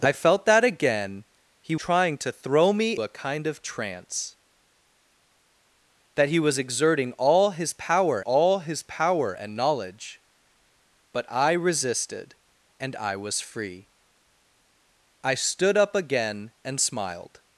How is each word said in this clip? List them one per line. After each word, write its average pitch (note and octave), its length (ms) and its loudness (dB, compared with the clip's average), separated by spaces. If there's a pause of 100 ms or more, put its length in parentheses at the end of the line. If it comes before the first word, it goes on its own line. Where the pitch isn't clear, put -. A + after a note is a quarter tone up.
I C#3 100 4
felt F#3 320 4
that A3 180 6
again G#2+ 600 0 (340)
he - 160 -4
trying F3 440 0
to B2+ 140 -4
throw D#3+ 400 4
me A3+ 280 0
a G#2+ 80 -4
kind D3 380 -6
of D#3 160 -6
trance, - 720 -10 (1800)
that C#3+ 120 4
he E3 100 2
was D3+ 200 2
exerting C3 560 0
all F3+ 380 4
his D#3+ 200 -6
power E3 480 0
all E3 400 2
his D3+ 220 -8
power D#3+ 500 -2
and G#2 240 -10
knowledge; A2+ 680 -4 (920)
but B2 180 -4
I C3+ 220 2
resisted, C#3 840 -2 (420)
and C3+ 200 -8
I G2+ 180 -4
was G2+ 240 -6
free. G2 480 -10 (1400)
I C3 100 0
stood F#3+ 440 0
up G3+ 180 2
again A2+ 560 -2 (140)
and C3 160 -4
smiled. F2+ 580 -6 (180)